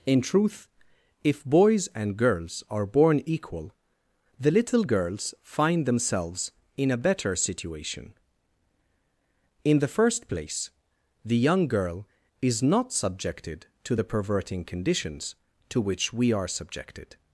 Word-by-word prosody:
"In 135 -1 +4
truth, 195 - +1 0.6
if 145 -1 +1
boys 190 +8 +6
and 105 -2 -4
girls 90 -8 0
are 105 -1 -2
born 145 +7 +5
equal, 95 - -6 0.7
the 150 +3 +4
little 230 +4 +3
girls 100 - -1
find 160 +1 +1
themselves 100 -8 -1 0.2
in 135 -1 +1
a 125 - 0
better 120 - 0
situation. 80 -3 -4 1.5
In 150 0 +5
the 145 - +1
first 235 - +2
place, 75 -2 -5 0.6
the 120 +1 +1
young 160 +8 +4
girl 95 -3 -2 0.3
is 125 -3 +1
not 240 - +3
subjected 95 - -4 0.2
to - - -1
the - - +1
perverting 100 -4 -3
conditions 90 - -3 0.3
to - - -1
which 95 -3 -1
we 120 0 +2
are 95 -4 -2
subjected. - - -9
120 Hz, 130 wpm, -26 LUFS, 95-155 Hz, 1.5 s, boys